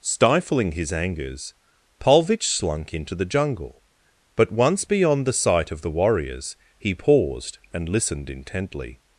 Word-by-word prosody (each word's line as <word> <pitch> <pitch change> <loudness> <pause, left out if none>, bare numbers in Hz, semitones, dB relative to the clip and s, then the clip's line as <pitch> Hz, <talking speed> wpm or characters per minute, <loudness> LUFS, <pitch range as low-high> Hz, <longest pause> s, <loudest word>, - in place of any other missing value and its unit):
Stifling 145 - +2
his 85 -1 -5
angers, 75 -6 -6 0.5
Paulvitch 220 +8 +5
slunk 80 -4 -2
into 80 -3 -8
the 95 - -3
jungle; 140 +6 -3 0.5
but - - +3
once 125 - +2
beyond 160 -9 +2
the 130 - 0
sight 85 -6 +2
of 80 -1 -10
the 85 - -4
warriors 65 -3 -1 0.2
he 100 - -2
paused 140 +10 +1 0.2
and 85 -1 -5
listened 85 - -2
intently. 85 +8 -9
95 Hz, 135 wpm, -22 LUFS, -, 0.5 s, Paulvitch